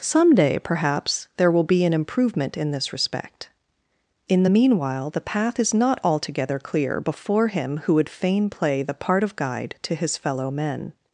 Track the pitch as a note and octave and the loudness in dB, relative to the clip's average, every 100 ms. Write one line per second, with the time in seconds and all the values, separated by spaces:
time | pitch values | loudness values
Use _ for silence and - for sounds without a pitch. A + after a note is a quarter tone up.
0 | - D#4 F4 A#3+ C#3+ D3+ - E3 D3+ D3 | 2 4 6 6 4 2 -2 -2 0 -2
1 | - - - - F3+ E3+ D#3+ F3+ F3 D#3+ | -4 -6 -8 0 2 4 2 2 4 0
2 | D#3 - B3 E3+ C3+ E3 D3+ C#3+ - - | 0 0 0 0 -4 -4 -4 -4 -6 -6
3 | - - - _ - _ _ _ _ _ | -6 -6 -10 _ -20 _ _ _ _ _
4 | _ _ - F#3 F#3 G#3 C4 G#3 C3+ C3 | _ _ 0 4 6 6 4 4 0 -4
5 | C#3 D#3+ - G#3 A3+ A#3+ A3+ G#3+ B3+ C4 | -4 -6 -4 -4 -2 -2 0 2 2 2
6 | F3+ D#3 - C#3+ C3 C#3 - D#3+ C3 - | 0 0 -2 -6 -4 -4 -2 -2 0 -2
7 | - D#3 - G#3 A3+ F#3+ B2+ D3+ - D#3 | -4 -6 -2 0 0 -2 -4 -4 2 2
8 | D3+ - F#3 G3 G#3 - D#3 C#3 C#3 C#3 | 2 -2 -2 0 -2 -2 -2 -2 -4 -6
9 | - F#3 G#3 - C#3 A#2 A#2 - - D#3+ | -2 0 0 -4 -6 -4 -8 -12 -8 -4
10 | D#3+ - D#3 C3 C3 C#3 D3+ B2 - - | -4 -4 -4 -4 -4 -4 -4 -6 -10 -14
11 | _ | _